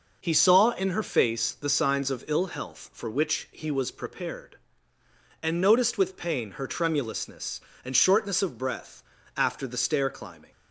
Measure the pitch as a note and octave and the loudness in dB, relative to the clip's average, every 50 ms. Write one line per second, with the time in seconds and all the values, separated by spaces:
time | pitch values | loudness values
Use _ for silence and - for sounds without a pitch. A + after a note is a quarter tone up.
0 | _ _ _ _ - E3+ D#3 - - F#3 F3+ F#3+ G#3+ A#3+ - - G3 F#3+ E3+ G#3+ | _ _ _ _ -4 0 2 4 6 8 8 8 8 4 2 0 -2 -2 -2 -2
1 | G3+ - - D#3+ C3 A#2 A2+ A2 - - - _ - C#3+ - - D#3 C#3 C#3 C#3 | -6 2 2 4 4 4 2 -2 -4 -6 -6 _ -4 -2 0 2 2 2 2 0
2 | C#3 C3+ C3+ A#2 - - D3 E3 F#3+ E3+ - D3 A#2 E2+ D#2 - - - _ - | 0 -2 -4 -4 -2 0 0 0 0 -2 -4 -8 -8 -8 -10 -16 -20 -20 _ -8
3 | - A2+ A2 C3+ D#3 D3 - - - - - - - D#3 C#3+ C3+ B2+ - - - | -8 -4 0 0 0 0 -2 -6 -6 -12 -14 -6 -4 -2 0 0 -2 -2 -4 -8
4 | B2+ A2+ - - F3 E3+ B2 F2 D2 - - - _ _ _ _ _ _ _ _ | -10 -10 -8 -8 -8 -6 -6 -10 -12 -16 -20 -20 _ _ _ _ _ _ _ _
5 | _ _ _ _ _ _ - _ - D#3+ E3 E3+ F3+ G3 A3+ B3 A#3+ - - - | _ _ _ _ _ _ -16 _ -4 -2 0 2 6 6 6 6 4 0 2 0
6 | F#3 - - - - F3 D#3 C3 A2+ G2+ F#2 - C3+ B2+ - - E3+ E3 D#3+ D3 | 0 0 0 -8 -4 -2 -2 -2 -2 -4 -6 -6 -6 -6 -2 -2 0 2 2 0
7 | B2 A2 G#2 - - - F#2 E2 - - - - - - - - - C3 C3 - | 0 -2 -6 -8 -8 -10 -10 -10 -10 -10 -10 -12 -14 -20 -20 -12 -10 0 0 2
8 | - F#3 F#3+ G#3+ G3+ G3+ F#3+ - G3+ E3 B2+ A2 B2+ C3 A#2 F#2+ - - - - | 4 6 4 4 2 0 -2 -2 -2 -2 -2 -4 -4 -4 -4 -6 -10 -16 -20 -20
9 | _ _ _ _ _ - _ - C3+ B2+ - - C#3 A#2+ A#2+ A#2+ - - D3+ C#3 | _ _ _ _ _ -10 _ 0 0 0 0 -4 -8 -6 -4 -4 -2 0 0 0
10 | C#3 C3+ - - A2+ F#2 E2+ D#2+ D#2 - _ _ _ _ | 0 -2 -4 -6 -12 -12 -14 -16 -20 -20 _ _ _ _